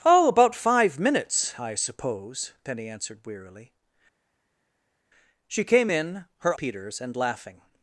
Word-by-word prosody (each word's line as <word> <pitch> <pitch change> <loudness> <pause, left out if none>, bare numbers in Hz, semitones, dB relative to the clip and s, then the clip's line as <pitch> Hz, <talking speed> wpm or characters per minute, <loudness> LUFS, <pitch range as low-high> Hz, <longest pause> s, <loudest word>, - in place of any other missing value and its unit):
"Oh, 345 0 +8
about 240 +1 +6
five 230 - +3
minutes, 255 - +1
I 115 -3 -7
suppose," 100 +4 -5
Penny 115 -5 -8
answered 110 0 -10
wearily. 105 +2 -16 1.8
"She 215 -3 -2
came 235 -3 +5
in, 170 +3 -3
her 175 0 0
Peter's, 105 -6 -8
and 125 -1 -9
laughing. 105 -7 -5
130 Hz, 125 wpm, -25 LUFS, -, 1.8 s, Oh